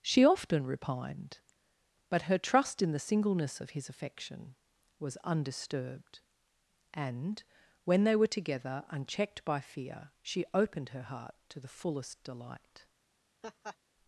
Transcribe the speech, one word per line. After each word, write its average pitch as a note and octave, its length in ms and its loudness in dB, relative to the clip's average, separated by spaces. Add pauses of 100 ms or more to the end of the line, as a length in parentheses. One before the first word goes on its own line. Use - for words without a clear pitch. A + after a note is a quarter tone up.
She - 240 8
often F#3 400 4
repined; C3+ 760 -6 (680)
but F3 140 2
her F#3 160 2
trust - 420 4
in F3 100 4
the D3 140 -2
singleness G3+ 560 2
of C3 100 -10
his C#3+ 160 -8
affection - 680 -12 (440)
was C#3 180 -6
undisturbed; C3+ 1040 -4 (720)
and, C#3+ 500 -6 (420)
when F#3 180 6
they A3 120 6
were G#3+ 120 6
together, C#3 640 -4
unchecked D#3 560 -4
by C#3+ 160 0
fear, - 500 -12 (100)
she - 320 -4
opened F#3 360 0
her B2+ 140 -10
heart A#2 320 -12 (140)
to - 100 -14
the C3 80 -14
fullest - 560 -6
delight. A#2+ 600 -16 (1200)